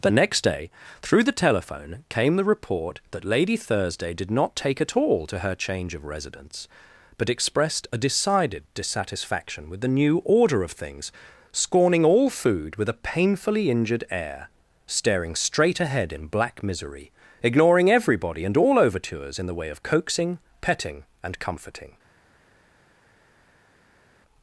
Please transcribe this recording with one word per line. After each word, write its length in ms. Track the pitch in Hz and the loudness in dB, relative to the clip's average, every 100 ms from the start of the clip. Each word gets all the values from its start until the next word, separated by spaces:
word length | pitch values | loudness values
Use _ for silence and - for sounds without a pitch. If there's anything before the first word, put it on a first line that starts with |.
The 100 | 98 | 4
next 320 | 110 196 - | 4 2 2
day 280 | 104 76 78 - - - | 0 -2 -10 -16 -20 -16
through 220 | - 208 | 2 4
the 80 | 233 | 4
telephone 640 | - 175 101 - 73 71 101 _ | 2 2 2 -2 -12 -12 -14 _
came 260 | 113 127 | 0 2
the 80 | 185 | 2
report 580 | 196 214 - 90 82 - _ | 0 -2 -2 -4 -4 -10 _
that 120 | - | -10
Lady 320 | 92 117 180 | -2 0 2
Thursday 600 | 165 - 107 92 - 85 | -2 0 0 0 -4 -8
did 160 | 85 95 | -6 -2
not 240 | 117 175 | 0 0
take 260 | - 139 135 | -2 -4 -2
at 160 | 156 247 | -2 0
all 300 | 302 101 80 | 2 0 -2
to 120 | 92 | -6
her 140 | 95 | -4
change 400 | 92 - 95 90 | -4 -6 -6 -6
of 120 | 82 | -8
residence, 640 | 73 76 71 71 69 - - - - - _ - | -10 -10 -12 -16 -18 -18 -18 -20 -20 -20 _ -4
but 100 | 117 | -2
expressed 580 | 123 - 143 156 - - | 0 -2 0 0 -2 -6
a 80 | 117 | -4
decided 640 | 131 - - 196 151 80 - | -2 0 2 2 2 -4 -12
dissatisfaction 960 | - - 110 98 95 - 92 - - 76 | -10 -6 -4 -6 -8 -4 -6 -6 -14 -12
with 120 | 95 | -4
the 60 | 123 | 0
new 360 | 135 147 160 | 2 2 2
order 380 | - 214 233 120 | 4 4 4 2
of 80 | 85 | -2
things, 400 | - 73 71 - - - - _ | -6 -12 -10 -14 -16 -20 -20 _
scorning 540 | - - 180 180 170 | -6 2 4 4 6
all 260 | 156 208 269 | 6 6 4
food 460 | - 131 92 78 92 | 2 0 0 -4 -4
with 120 | 104 | -4
a 80 | - | -4
painfully 720 | - 160 185 196 - 214 185 | -6 0 2 2 0 0 2
injured 340 | 120 113 117 - | 2 0 -2 -4
air, 400 | 90 76 69 - _ _ _ - | -6 -6 -10 -16 _ _ _ -6
staring 480 | - 117 95 82 | 0 2 2 0
straight 440 | 82 - - 160 175 | -4 -2 2 2 2
ahead 320 | 160 135 87 | -2 -2 -2
in 140 | 76 | -6
black 380 | 78 104 120 - | -4 -2 -2 -2
misery, 480 | 101 87 73 69 71 _ - _ | -6 -6 -8 -14 -20 _ -20 _
ignoring 480 | 120 127 165 175 185 | 2 6 6 6 6
everybody 520 | 240 226 104 85 80 | 4 4 0 0 -4
and 140 | 90 107 | 0 4
all 220 | 247 262 | 4 6
overtures 580 | 139 90 - 78 69 - | 4 2 -8 -10 -10 -8
in 80 | |
the 100 | 90 | -6
way 140 | 85 78 | -6 -8
of 140 | 73 | -8
coaxing, 560 | - 156 - - 170 175 _ _ | 0 0 0 -4 -2 -6 _ _
petting 420 | - 175 - 71 - _ | -2 -2 -4 -12 -18 _
and 140 | 90 - | -10 -8
comforting. 560 | - 80 - - 67 _ _ _ _ _ _ _ _ _ _ _ _ _ _ _ _ _ _ _ _ _ _ _ _ _ | -8 -8 -12 -18 -20 _ _ _ _ _ _ _ _ _ _ _ _ _ _ _ _ _ _ _ _ _ _ _ _ _